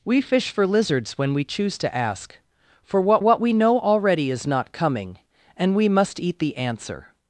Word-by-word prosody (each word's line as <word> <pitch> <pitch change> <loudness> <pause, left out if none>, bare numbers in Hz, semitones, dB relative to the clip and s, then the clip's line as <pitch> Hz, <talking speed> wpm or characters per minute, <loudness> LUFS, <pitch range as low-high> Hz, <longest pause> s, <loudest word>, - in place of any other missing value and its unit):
We 250 +6 +2
fish 255 -2 0
for 200 - +1
lizards 185 - 0
when 140 0 -1
we 145 0 -1
choose 200 +5 -4
to 150 - -4
ask 110 -6 -5 0.5
For 195 - -1
what 205 +2 +4
what 225 +3 +4
we 235 +1 +1
know 225 +3 +4
already 200 - +2
is 130 +1 -6
not 135 -3 -2
coming, 120 - -4 0.4
And 185 +2 0
we 215 +1 +3
must 195 -1 +1
eat 175 0 -5
the 155 -2 -3
answer. 120 -3 -7
185 Hz, 195 wpm, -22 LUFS, 135-215 Hz, 0.5 s, what